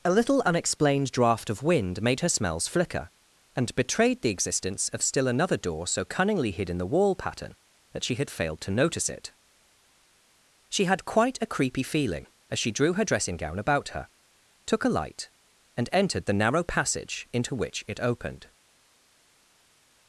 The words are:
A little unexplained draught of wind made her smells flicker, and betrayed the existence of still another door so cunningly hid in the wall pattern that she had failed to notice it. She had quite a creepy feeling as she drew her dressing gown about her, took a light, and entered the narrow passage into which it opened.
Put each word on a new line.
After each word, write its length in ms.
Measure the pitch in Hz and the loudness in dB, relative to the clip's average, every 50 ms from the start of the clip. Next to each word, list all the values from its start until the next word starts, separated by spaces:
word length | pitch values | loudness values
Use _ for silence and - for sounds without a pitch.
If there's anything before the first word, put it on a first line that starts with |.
| _ | _
A 160 | 180 180 220 | 4 4 4
little 220 | 233 - 277 269 - | 4 4 4 4 4
unexplained 640 | 180 170 175 - - - _ 151 143 139 139 139 127 | 4 2 2 0 -2 0 _ 4 4 4 4 2 0
draught 360 | - 127 120 117 117 107 - - | 2 4 6 6 4 2 0 -6
of 100 | 107 - | -6 -2
wind 400 | 131 160 180 143 98 90 90 101 | 2 2 2 4 2 0 -2 0
made 200 | 104 120 131 127 | 2 2 2 2
her 80 | - 175 | 2 0
smells 380 | - - 104 87 80 82 - | 0 2 0 0 0 -2 -4
flicker, 440 | - - 175 175 - - - 73 - _ _ _ _ _ _ _ _ _ | -2 0 0 0 0 -2 -6 -6 -6 _ _ _ _ _ _ _ _ _
and 200 | 135 123 - - | -2 -2 0 0
betrayed 480 | - 123 - - - 226 247 254 240 - | -2 0 0 2 2 4 2 2 2 0
the 80 | 120 | 0
existence 580 | 98 87 - 90 87 - - 92 98 - - - - | 0 0 -2 -2 -2 -2 -2 -4 -2 -2 -4 -4 -2
of 100 | 110 - | -2 -2
still 240 | - - 143 131 | 0 2 2 2
another 300 | 127 120 127 175 - 170 | 2 2 2 2 2 0
door 280 | 120 - 90 80 78 85 | -2 -2 -4 -4 -4 -4
so 180 | - - 107 90 | -4 -2 -2 -4
cunningly 460 | _ - - 185 208 220 185 131 107 | _ 0 0 0 2 2 2 0 0
hid 220 | 87 - 98 85 | -2 -2 -4 -2
in 80 | 87 90 | -2 -2
the 80 | 90 | -2
wall 260 | 90 127 180 202 202 185 | 0 2 4 4 2 2
pattern 400 | - - 80 - - - - - _ _ _ _ _ _ _ - | 0 -4 -8 -8 -8 -14 -14 -14 _ _ _ _ _ _ _ -8
that 100 | - - | -8 -4
she 120 | - 123 | -4 -2
had 160 | 104 135 - | -2 -4 -6
failed 300 | - - 87 80 80 - | -2 -4 -2 -2 -2 -6
to 100 | - - | -4 -2
notice 380 | 95 117 143 170 - 92 - - | 2 2 2 2 0 -2 -4 -4
it. 240 | 73 - - - _ _ _ _ _ _ _ _ _ _ _ _ _ _ _ _ _ _ _ _ _ _ _ _ _ _ _ _ | -4 -8 -12 -18 _ _ _ _ _ _ _ _ _ _ _ _ _ _ _ _ _ _ _ _ _ _ _ _ _ _ _ _
She 160 | - - 196 | -2 0 2
had 200 | 175 190 165 - | 2 2 0 0
quite 320 | - - 220 226 269 - - | 2 4 4 4 4 0 -4
a 80 | 226 | -6
creepy 360 | - - - 139 131 - 135 127 | -4 0 0 0 0 0 -4 -4
feeling 420 | - - 156 143 107 82 69 62 - _ _ _ _ | 0 0 0 0 0 -2 -4 -8 -12 _ _ _ _
as 80 | - | -6
she 140 | - - 120 | -2 -2 -2
drew 220 | 101 - 139 165 180 | 0 2 2 2 2
her 120 | 196 226 | 0 0
dressing 320 | - 131 104 - - 90 | 0 0 0 0 -2 -4
gown 220 | 82 82 76 82 98 | -4 -6 -6 -6 -4
about 300 | 104 - 143 139 - - | 0 0 0 0 0 -4
her, 180 | - 71 62 - _ _ _ _ _ _ _ _ _ _ _ | -10 -10 -10 -10 _ _ _ _ _ _ _ _ _ _ _
took 180 | - - 220 - | -2 -2 0 0
a 60 | 254 | 0
light, 400 | 180 95 73 64 - - - - _ _ _ _ _ _ _ _ _ | 0 0 -2 -4 -10 -14 -16 -16 _ _ _ _ _ _ _ _ _
and 100 | - 120 - - | -4 -4 0 2
entered 320 | 185 202 175 - 98 85 | 0 2 2 -2 -4 -2
the 160 | - 101 101 | 0 0 2
narrow 220 | 107 113 131 170 175 | 2 2 2 0 -2
passage 640 | - - 175 147 - - - - - - - - _ | 0 -2 -2 0 0 -4 -4 -6 -8 -10 -10 -10 _
into 220 | - 120 120 - 143 | -4 -4 -2 -2 -2
which 320 | 117 87 65 - - - | -4 -4 -4 -4 -10 -8
it 120 | - 101 - | -8 -6 -2
opened. 480 | 107 123 120 - - 76 65 67 - - _ _ _ _ _ _ _ _ _ _ _ _ _ _ _ _ _ _ _ _ _ _ _ _ _ _ _ _ _ _ _ | -2 -2 -2 -2 -6 -10 -10 -10 -18 -20 _ _ _ _ _ _ _ _ _ _ _ _ _ _ _ _ _ _ _ _ _ _ _ _ _ _ _ _ _ _ _